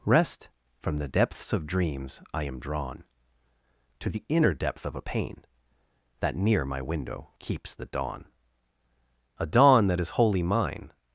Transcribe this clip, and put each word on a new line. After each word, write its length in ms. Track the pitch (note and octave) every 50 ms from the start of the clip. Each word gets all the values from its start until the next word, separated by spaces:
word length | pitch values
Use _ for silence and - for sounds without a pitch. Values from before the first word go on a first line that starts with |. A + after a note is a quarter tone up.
| _
Rest 440 | - A#2 D#3 F3 - - - - - _ _ _ _ _ _
From 160 | - E2 D2+
the 100 | D2+ D2
depths 460 | C2+ - F#2 A#2 - - - - - -
of 140 | F#2+ D#2
dreams 540 | D2+ F2+ F#2 F2+ D#2+ C#2+ C2+ C2+ C2 - - - - -
I 120 | D#2 D2+
am 120 | C#2 C2
drawn 460 | B1 A#1+ - D2 D2+ C#2 C2 C2 - - _ _ _ _ _ _ _ _ _ _ _ _ _ _ _ _ _ _ _
To 100 | - G#2
the 140 | E2+ G#2+ _ -
inner 260 | D3+ E3 D3+ G2+ D#2
depth 320 | C#2 D#2+ C#2+ - - -
of 100 | D2 C#2
a 60 | -
pain, 440 | - - - A2+ F2 - - - _ _ _ _ _ _ _ _ _ _ _ _ _ _ _ _
That 160 | E2+ D2+ B1+
near 300 | D2 F#2+ A2 A2 E2 C#2
my 160 | C2+ C2+ C2+
window 480 | C2 C2+ E2 D#2 C2 A#1+ G1+ G1+ - _ _ _
keeps 340 | - - F2+ D2+ - -
the 140 | - - -
dawn 400 | - - C#2 C2+ A#1+ G1+ - - - _ _ _ _ _ _ _ _ _ _ _ _ _ _ _ _ _ _ _ _ _ -
A 80 | E2
dawn 400 | D#2 F2 A#2 C3+ C#3+ C3 A#2 G#2+
that 140 | F#2+ F2+ F2
is 100 | E2+ -
wholly 320 | - - A#2+ A2 G2 F#2
mine. 500 | F2 F2 G2+ A2+ G2 D2 - - - - - _ _ _